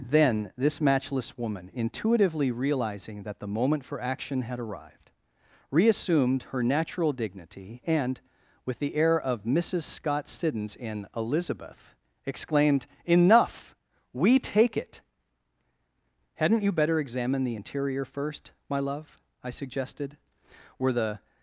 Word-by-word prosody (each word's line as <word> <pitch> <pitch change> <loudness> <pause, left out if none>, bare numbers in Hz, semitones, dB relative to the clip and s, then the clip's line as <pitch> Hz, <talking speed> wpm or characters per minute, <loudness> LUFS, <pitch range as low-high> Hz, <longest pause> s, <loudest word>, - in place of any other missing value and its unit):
Then 125 -9 +4
this 145 +4 +1
matchless 135 -2 +1
woman, 105 -7 -5
intuitively 160 - +1
realizing 110 -6 -2
that 105 -1 -9
the 105 - -9
moment 130 +7 0
for 145 0 -7
action 130 +1 -3
had 125 +1 -6
arrived, 95 -10 -11 0.6
reassumed 155 - +4
her 125 -2 -2
natural 155 +4 +1
dignity, 100 -1 -9
and, 135 -6 0 0.5
with 125 -1 -4
the 145 -1 -3
air 165 +2 +4
of 125 -7 -3
Missus 165 +6 +1
Scott 145 -1 -2
Siddons 110 - -2
in 110 -4 -7
"Elizabeth," 135 +10 -4 0.3
exclaimed: 145 -3 +2 0.2
"Enough! 175 +7 +5 0.4
We 260 +2 +5
take 225 -1 +3
it!" - - -6 1.3
"Hadn't 225 -1 +3
you 200 - +3
better 160 -2 +2
examine 130 -1 -1
the 120 -2 -2
interior 135 +5 -3
first, 145 +3 -7 0.2
my 140 -1 0
love?" 140 +2 -5 0.2
I 125 - -7
suggested. 135 +2 -6 0.6
"Were 130 0 +1
the 110 -3 -1
135 Hz, 125 wpm, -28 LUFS, 120-155 Hz, 1.3 s, Enough